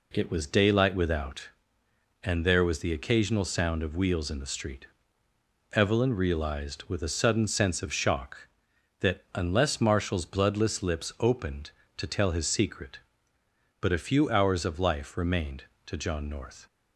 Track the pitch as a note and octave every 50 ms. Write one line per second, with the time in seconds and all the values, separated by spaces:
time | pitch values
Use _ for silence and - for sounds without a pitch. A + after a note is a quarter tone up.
0 | _ _ - G#2+ G2 - - E2 D2+ - - G#2+ G2+ G#2 G2+ G2 G2 G2 F#2 F#2+
1 | F2 D#2+ E2 D2 C#2+ C#2 - - - - _ _ _ _ _ _ _ _ _ _
2 | _ _ _ _ - G2 F2 E2+ E2 F#2 F2+ F2+ F2+ F2 E2 - - E2+ D#2+ D#2
3 | - - A#2+ A2+ G#2 F#2+ A2+ G#2 F#2+ - - - F2 E2 E2 D#2+ D#2+ D#2 D2+ F2
4 | F#2+ F#2 F2+ E2 D2+ - D#2+ C#2 C2+ C2 - - - D2+ C2 - - - _ _
5 | _ _ _ _ _ _ _ _ _ _ _ _ _ _ - A2 G#2 G2 A2 A#2
6 | B2+ C3+ A#2+ F#2 F#2 F2+ F2 D#2+ D#2 D2+ D2 D2 D2 D2+ C#2+ - - - F#2 D#2+
7 | E2 D#2 - - - A#2+ A2 A2 A2 G2 - - G#2+ F#2+ F2 - - D#2 - -
8 | - G#2+ E2 C#2 C#2 - - - - _ _ _ _ _ _ _ _ _ _ _
9 | - F#2+ F2+ - _ _ - G2+ F2 F2 F2+ A2 D3 D3 - - A#2 A2 G#2+ G2+
10 | - - G#2+ F#2 D#2+ - - G2 G2 G2+ G2+ G#2 A2 G#2 - - G#2 F2+ E2 D#2+
11 | - - - _ A2+ A#2+ B2 B2 - D#2 C#2+ C#2+ D2 - _ _ _ _ _ -
12 | - D#2 - - G#2 F#2 D#2+ E2+ D#2 - - - G#2+ E2+ - - E2 - - -
13 | _ _ _ _ _ _ _ _ _ _ _ _ _ _ _ _ - F#2+ F2+ E2
14 | - - C3+ C#3 D#3 - A2+ G2+ G2 G2 F#2+ E2+ D#2+ F#2 D#2 D#2+ F#2 F2 D#2 C#2+
15 | C#2+ - - F2+ F2 F2 F#2 F2 D#2 C#2+ C2+ C2+ - _ _ _ _ - - D#2
16 | - F#2 D#2 D2+ D2 D2 C#2+ C#2+ B1+ - - - - _ _ _ _ _ _